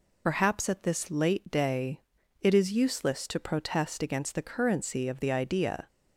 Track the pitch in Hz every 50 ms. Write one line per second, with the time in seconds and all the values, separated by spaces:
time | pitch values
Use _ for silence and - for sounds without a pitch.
0 | _ _ _ _ _ 170 156 - 190 202 208 - - - 190 - - 175 165 -
1 | - - 165 147 156 170 196 - _ - - 147 143 135 131 127 127 131 147 -
2 | _ _ _ _ _ _ _ _ - 196 190 202 190 185 208 233 254 254 - -
3 | - 139 135 - - - - 165 _ - 165 156 - - - 165 151 - - -
4 | 156 143 143 135 143 - - 165 - - - - 240 247 202 139 - - - 131
5 | 127 127 127 135 - 135 131 131 131 127 185 190 170 120 - - - _ _ _
6 | _ _ _